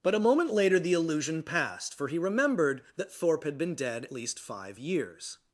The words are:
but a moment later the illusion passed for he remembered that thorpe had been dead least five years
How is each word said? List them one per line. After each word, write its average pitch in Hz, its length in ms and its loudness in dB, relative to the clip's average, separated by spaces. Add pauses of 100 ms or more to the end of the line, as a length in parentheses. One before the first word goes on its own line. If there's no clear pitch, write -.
but 185 120 2
a 214 40 2
moment 262 320 4
later 196 280 6
the 175 140 2
illusion 160 500 0
passed 143 500 -2
for 143 140 -4
he 147 100 -4
remembered 185 640 2 (140)
that - 160 -6
thorpe 160 320 0
had 143 140 -4
been 165 180 -2
dead 123 360 -4
least 120 300 -8
five 101 400 -12
years 127 580 -4 (160)